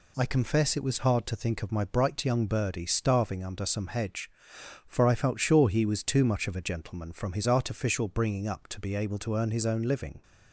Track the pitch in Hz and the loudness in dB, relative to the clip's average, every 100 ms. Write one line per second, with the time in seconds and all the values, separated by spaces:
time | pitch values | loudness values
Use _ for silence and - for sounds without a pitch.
0 | _ - 123 131 120 151 143 147 131 123 | _ -2 0 0 2 2 2 2 0 2
1 | 131 120 - 110 113 113 92 107 104 123 | 2 2 0 -4 -2 -2 -2 -2 0 0
2 | 135 147 135 120 104 110 101 87 87 - | 0 0 -2 0 0 0 -2 -4 2 2
3 | - 123 113 92 92 92 98 - 92 120 | 4 2 2 -4 -8 -2 0 0 -2 -4
4 | 101 - - _ - - - - - - | -6 -8 -12 _ -20 -20 -18 -20 -6 4
5 | 123 117 131 117 - 156 123 110 107 104 | 4 4 0 0 4 6 6 4 2 0
6 | - 139 127 104 - 92 - 85 - 90 | 2 2 2 2 -4 -4 -6 -8 -8 -12
7 | 82 - 101 92 117 127 - 107 120 - | -10 -6 -6 -2 2 2 0 -4 -2 -2
8 | 107 - 113 98 104 98 - - 98 101 | -2 0 -2 -2 -4 -6 -8 -8 -4 -2
9 | 107 101 - 110 113 113 110 113 117 139 | -2 -4 -2 -2 0 0 0 0 -2 -4
10 | - 135 _ _ _ | -6 -14 _ _ _